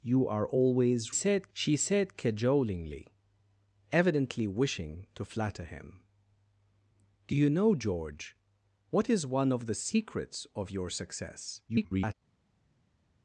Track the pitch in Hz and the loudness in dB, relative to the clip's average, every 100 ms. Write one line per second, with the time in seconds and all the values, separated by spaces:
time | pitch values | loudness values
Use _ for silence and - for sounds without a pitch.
0 | 120 127 123 107 107 131 127 127 123 123 | 2 2 4 0 2 4 4 4 4 2
1 | 110 - 202 202 - - - 147 - 202 | 0 -2 2 0 -2 -4 0 0 2 0
2 | 190 - 123 107 120 143 117 90 80 69 | 0 -2 -2 0 2 2 2 -2 -6 -10
3 | - _ _ _ _ _ _ _ _ 160 | -14 _ _ _ _ _ _ _ _ 2
4 | 180 147 131 - 107 95 135 - 78 85 | 4 2 0 -2 -2 0 0 -2 -8 -10
5 | 98 - 104 - 107 - 82 78 73 95 | -16 -10 -6 -4 -4 -4 -12 -12 -16 -20
6 | _ _ _ _ _ _ _ _ _ _ | _ _ _ _ _ _ _ _ _ _
7 | _ _ - 143 147 156 214 165 110 87 | _ _ -2 2 4 4 4 2 0 -2
8 | 78 73 - - _ _ _ _ _ 175 | -4 -10 -16 -18 _ _ _ _ _ -2
9 | 226 220 139 131 135 123 117 101 - 220 | 2 0 0 0 2 0 -2 -4 0 0
10 | 214 - 71 - - - 98 98 90 - | 0 -6 -6 -10 -10 -8 -6 -6 -6 -6
11 | 95 - - - - - _ 113 214 95 | -8 -10 -10 -10 -14 -16 _ -2 0 -2
12 | 107 - _ _ _ _ _ _ _ _ | -2 -6 _ _ _ _ _ _ _ _
13 | _ _ | _ _